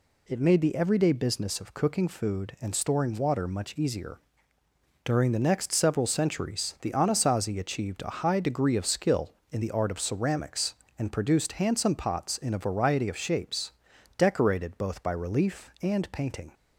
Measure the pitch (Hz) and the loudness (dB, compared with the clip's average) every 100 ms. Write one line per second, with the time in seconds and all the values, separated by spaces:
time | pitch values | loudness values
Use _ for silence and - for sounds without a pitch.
0 | _ _ _ 120 151 180 156 143 175 208 | _ _ _ 0 4 6 4 0 2 4
1 | 185 131 127 - 101 - 92 - 151 - | 4 4 0 0 -4 -4 -10 -2 0 0
2 | 90 - 110 98 98 - 110 98 - 143 | -2 -2 -2 -2 -6 -8 -6 -2 2 2
3 | 131 110 143 135 90 98 104 - 151 107 | 0 0 0 0 0 -4 -4 -2 -2 -2
4 | 78 - _ _ _ _ _ _ _ _ | -8 -14 _ _ _ _ _ _ _ _
5 | - 120 127 113 139 190 - - 160 151 | 2 4 4 2 2 2 0 2 4 2
6 | 120 - 156 - 80 - - - - 131 | 0 0 0 0 -6 -6 -8 -6 -4 0
7 | 180 214 147 117 101 98 92 - 101 95 | 2 4 2 2 0 -4 -6 -4 -6 -6
8 | - - 165 196 170 127 139 113 - - | -10 -2 0 0 -2 0 2 2 0 0
9 | - 98 78 _ _ 110 107 110 107 92 | 2 2 0 _ _ -4 -2 0 0 -2
10 | - 98 127 151 73 - - - _ - | -4 -2 -2 -2 -4 -4 -6 -6 _ -6
11 | 107 - 107 156 - - 202 233 208 156 | -2 0 2 2 0 -2 0 2 0 0
12 | - 87 - - 127 104 101 95 127 143 | -2 -2 -4 -6 -2 -2 -2 2 2 2
13 | 113 - - 165 - - - _ _ - | -2 -4 -4 -4 -4 -8 -10 _ _ -20
14 | _ - 185 - 113 92 85 - 98 90 | _ 2 2 4 2 2 -4 -4 -6 -2
15 | 90 87 87 113 196 - - _ 180 202 | -4 -2 -2 0 0 -4 -20 _ -2 -2
16 | 170 - 139 - - _ _ | -4 -4 -6 -6 -14 _ _